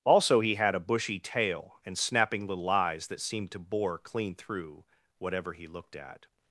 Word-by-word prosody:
Also - - +8
he 110 -1 +3
had 105 -1 +4
a 95 - 0
bushy 110 +2 -1
tail - - -2
and 95 - -9
snapping 110 0 +2
little 90 -2 -5
eyes - - +2
that - - -9
seemed 105 -5 -4
to 100 - -10
bore 90 -1 -3
clean 110 -5 -5
through 90 -5 -9 0.4
whatever 90 -1 -4
he 85 -1 -15
looked 85 +1 -14
at. - - -14
95 Hz, 185 wpm, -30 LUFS, 90-110 Hz, 0.4 s, Also